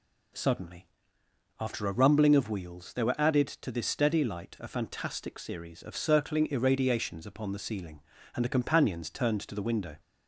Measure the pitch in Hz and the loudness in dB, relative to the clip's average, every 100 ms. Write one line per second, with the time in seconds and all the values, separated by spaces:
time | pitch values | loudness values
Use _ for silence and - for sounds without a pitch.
0 | _ _ _ - 139 120 85 87 _ _ | _ _ _ -2 0 0 -4 -12 _ _
1 | _ _ _ _ _ _ 110 - 104 98 | _ _ _ _ _ _ -6 -2 -2 4
2 | 135 147 151 147 107 101 90 87 - - | 6 6 6 6 4 -4 -4 -10 -8 -2
3 | 117 127 151 143 143 - - 117 - - | 0 2 2 2 0 -4 -6 -4 -4 0
4 | 147 160 123 87 85 - - 123 110 - | 2 2 0 -4 -10 -12 -8 -4 -6 -6
5 | 139 - - - - 90 85 85 - - | -8 -8 -10 -10 -8 -6 -8 -10 -10 -6
6 | - 151 143 156 156 135 131 131 127 120 | 4 4 4 0 0 2 2 4 2 0
7 | - 85 95 - 101 101 - 104 85 80 | -2 -8 -10 -6 -4 -4 -4 -6 -6 -12
8 | _ - - - 120 127 120 160 123 85 | _ -20 -10 -4 0 0 2 4 4 0
9 | 82 - 120 107 - 104 104 113 85 71 | -8 -2 0 0 -4 -4 0 0 -2 -12
10 | _ _ | _ _